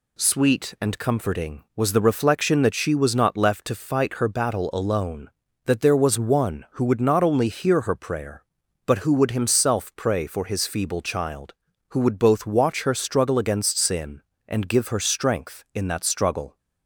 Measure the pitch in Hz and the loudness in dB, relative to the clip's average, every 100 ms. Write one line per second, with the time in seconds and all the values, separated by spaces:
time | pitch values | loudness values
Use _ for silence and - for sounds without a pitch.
0 | _ - - - 139 131 - - 107 - | _ -4 -2 2 2 2 -4 -6 -6 -2
1 | - 117 - 87 80 73 _ - 107 107 | -2 -2 -2 -4 -6 -10 _ -4 0 4
2 | 107 - 143 147 - 147 127 - - 147 | 2 4 0 2 2 2 2 0 -2 2
3 | 135 120 113 - 104 104 - 110 - 135 | 2 2 0 4 2 2 -8 -10 -4 -2
4 | 135 - 117 120 117 107 90 92 98 107 | -2 -2 -2 -2 -2 -2 -2 -2 0 0
5 | 90 78 71 _ _ _ - 120 147 143 | -2 -8 -14 _ _ _ -2 2 4 4
6 | 139 113 113 143 113 76 - - 123 123 | 4 2 2 2 2 -4 -12 -4 0 2
7 | 127 160 175 143 117 - 180 175 113 90 | 2 2 2 2 0 0 0 0 0 -6
8 | - 82 71 73 _ _ _ _ - 113 | -4 -8 -8 -16 _ _ _ _ -2 0
9 | 156 139 135 123 120 - 139 110 - - | 2 2 2 2 0 2 2 0 -4 -4
10 | 117 98 78 101 90 98 - 110 92 87 | -2 0 -2 -6 -4 -4 -4 -4 -4 -4
11 | - 92 82 71 69 _ _ _ _ 131 | -6 -6 -6 -8 -16 _ _ _ _ 0
12 | 123 101 113 110 - 107 147 - 135 127 | 0 4 4 4 2 2 2 0 -4 -4
13 | - 139 131 127 107 104 - - - 87 | -2 0 2 0 0 0 -2 -2 -2 -2
14 | 73 73 _ _ _ 110 92 120 - 107 | -6 -14 _ _ _ -4 0 0 0 -4
15 | - - 131 98 76 - _ 104 95 85 | -2 -2 0 -2 -6 -20 _ -6 -4 -4
16 | - - 95 85 69 _ _ _ | -4 0 0 -2 -10 _ _ _